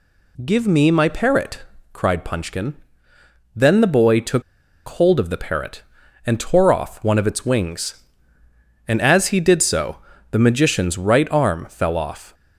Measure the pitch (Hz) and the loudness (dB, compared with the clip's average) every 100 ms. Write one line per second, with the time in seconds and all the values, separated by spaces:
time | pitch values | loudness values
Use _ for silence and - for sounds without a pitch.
0 | _ _ _ - 127 220 226 156 151 165 | _ _ _ -14 -2 0 2 4 4 4
1 | 156 - 233 277 - - - - _ - | 0 0 0 0 -2 -14 -18 -20 _ -4
2 | 98 87 - 82 82 92 113 147 _ _ | -2 -2 -4 -8 -8 -8 -8 -10 _ _
3 | _ _ _ _ _ 110 135 202 220 135 | _ _ _ _ _ 0 4 4 4 4
4 | 113 113 - 151 - _ _ _ - - | 4 2 0 -6 -6 _ _ _ -20 0
5 | 175 165 85 90 - 76 64 - _ _ | 2 2 -2 -8 -6 -6 -6 -16 _ _
6 | _ _ - 117 - 175 185 104 - - | _ _ -4 -4 0 2 4 2 -4 -6
7 | 110 107 101 - 123 127 85 85 - - | 0 0 0 -4 -4 -2 -4 -8 -12 -14
8 | _ _ _ _ _ _ _ _ - 110 | _ _ _ _ _ _ _ _ -6 -2
9 | 120 180 - 190 170 170 - 80 69 - | 2 2 2 0 2 2 0 -2 -6 -12
10 | - - _ 110 120 120 156 - 90 92 | -20 -20 _ 2 2 2 0 0 -4 -4
11 | 95 127 156 151 123 82 - - 85 82 | 0 0 2 0 0 -2 -10 -6 -4 -2
12 | 73 - - _ _ | -6 -10 -20 _ _